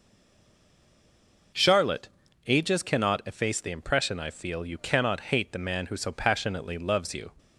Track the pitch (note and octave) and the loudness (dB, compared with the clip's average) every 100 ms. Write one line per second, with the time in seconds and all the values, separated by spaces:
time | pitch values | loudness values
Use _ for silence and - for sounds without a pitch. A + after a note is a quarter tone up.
0 | _ _ _ _ _ _ _ _ _ _ | _ _ _ _ _ _ _ _ _ _
1 | _ _ _ _ _ - - G3 C#3 D#2+ | _ _ _ _ _ 2 6 6 4 -2
2 | - _ _ _ - C#3 D#3+ F#3 - C3+ | -6 _ _ _ 2 2 4 -2 0 2
3 | G#2 G2+ - - A2 G#2+ G2 E2 - C#3 | 2 2 -2 -2 -2 -2 -6 -8 0 0
4 | - F2+ D#2 - F#2 E2 E2+ E2+ - C3+ | 0 -4 -6 -6 -6 -6 -6 -8 0 2
5 | B2 G2 - C3 G#2 F2+ F#2 F#2 F2+ G2 | 2 -2 0 -2 0 -6 -4 -4 -4 -6
6 | - - A#2 G#2+ G#2+ F#2 - E2+ F2 G#2 | -6 0 2 2 0 -4 -6 -4 0 0
7 | F2 C#2+ - - _ | 0 -10 -10 -18 _